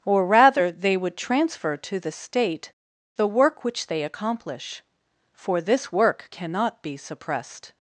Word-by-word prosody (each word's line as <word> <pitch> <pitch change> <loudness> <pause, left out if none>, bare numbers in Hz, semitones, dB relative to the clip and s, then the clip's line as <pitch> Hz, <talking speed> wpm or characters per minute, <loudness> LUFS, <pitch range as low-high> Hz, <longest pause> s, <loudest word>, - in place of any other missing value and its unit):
Or 195 -1 +3
rather, 225 -2 +7
they 190 +2 0
would 180 -1 -5
transfer 250 - -1
to 190 +6 -7
the 160 -3 -7
State 175 -1 -3 0.4
the 210 -1 +2
work 265 +7 +3
which 240 0 -4
they 160 -2 -3
accomplish, 225 +9 -7 0.5
for 180 -3 -3
this 255 +10 0
work 225 -1 +1
cannot 215 +7 -4
be 145 -4 -9
suppressed. 140 - -9
200 Hz, 145 wpm, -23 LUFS, 175-235 Hz, 0.5 s, rather